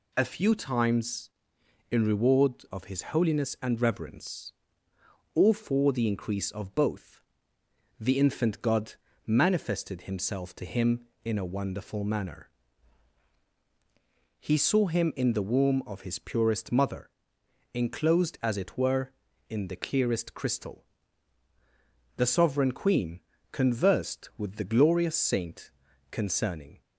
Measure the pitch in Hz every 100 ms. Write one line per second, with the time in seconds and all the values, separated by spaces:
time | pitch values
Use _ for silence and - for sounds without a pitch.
0 | _ - 127 - 202 214 - 123 117 117
1 | 110 - - _ _ _ _ _ _ 120
2 | 107 104 120 135 139 127 - 98 - 95
3 | - 170 175 151 139 - 127 117 117 110
4 | 76 92 - - - _ _ _ _ _
5 | _ _ _ 156 202 208 - 139 143 131
6 | 113 98 - 101 - 107 98 - 131 78
7 | - - _ _ _ _ _ _ _ _
8 | 113 135 143 - 113 - 113 113 104 -
9 | _ _ - 110 175 185 - 98 - 92
10 | - 95 - 98 90 - 90 120 117 120
11 | - _ 113 107 92 95 98 92 - 107
12 | 101 107 95 - - _ _ _ _ _
13 | _ _ _ _ _ _ _ _ _ _
14 | _ _ _ _ - 147 - 214 196 170
15 | 170 - 127 110 98 127 139 135 107 98
16 | 92 - - 117 113 107 - 127 139 -
17 | - _ _ _ _ _ _ 123 120 -
18 | 156 170 175 - 117 101 92 - 131 135
19 | 131 _ _ _ _ 110 95 - - 135
20 | 123 117 - - 123 - - - _ _
21 | _ _ _ _ _ _ _ _ _ _
22 | _ - 123 - 170 139 135 - 196 170
23 | 82 85 _ _ _ - 131 117 185 139
24 | 85 - - - 104 107 101 113 156 170
25 | 170 - - 101 85 - - _ _ _
26 | _ - 101 - 107 82 71 - _